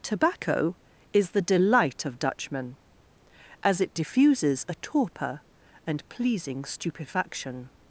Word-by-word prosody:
Tobacco 315 - +1 0.4
is 205 -3 +4
the 200 - +2
delight 190 - +4
of 130 -4 -6
Dutchmen, 130 -1 -4 0.9
as 195 -1 +3
it 190 - 0
diffuses 170 - +3
a 175 - -5
torpor 280 - -2 0.5
and 150 -2 -4
pleasing 185 - -2
stupefaction. 140 -5 -5
175 Hz, 105 wpm, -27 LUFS, 135-210 Hz, 0.9 s, is